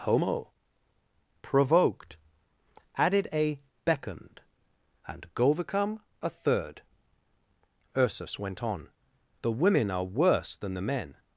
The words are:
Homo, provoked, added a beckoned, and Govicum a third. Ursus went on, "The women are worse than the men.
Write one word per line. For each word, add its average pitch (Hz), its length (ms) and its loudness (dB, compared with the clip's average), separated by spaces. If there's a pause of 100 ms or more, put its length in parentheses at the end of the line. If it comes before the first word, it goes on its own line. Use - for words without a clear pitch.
Homo, 127 480 0 (920)
provoked, 139 760 2 (840)
added 185 360 2
a 151 260 0 (260)
beckoned, 139 540 -4 (680)
and 78 300 -12
Govicum 185 640 0 (220)
a 175 80 -2
third. 90 520 -2 (1160)
Ursus - 420 -2
went 95 240 -6
on, 95 280 -6 (520)
"The 117 100 0
women 131 380 2
are 92 140 -2
worse 107 520 0
than 95 200 -6
the 92 60 -4
men. 101 360 -4 (180)